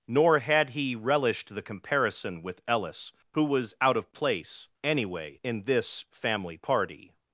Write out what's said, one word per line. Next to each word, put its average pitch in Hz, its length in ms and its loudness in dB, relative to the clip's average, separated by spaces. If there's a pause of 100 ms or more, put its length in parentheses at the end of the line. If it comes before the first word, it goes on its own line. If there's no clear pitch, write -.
Nor 151 320 6
had 147 320 2
he 131 240 -4
relished 117 580 0
the 101 80 -6
comparison 104 800 -2
with 90 260 -8
Ellis, 104 440 -2 (220)
who 156 120 2
was 131 340 0
out 127 180 4
of - 160 -4
place, 117 540 -4 (160)
anyway, 90 600 -2
in 113 200 -4
this 120 480 0
family 98 460 -4
party. 92 580 -2 (200)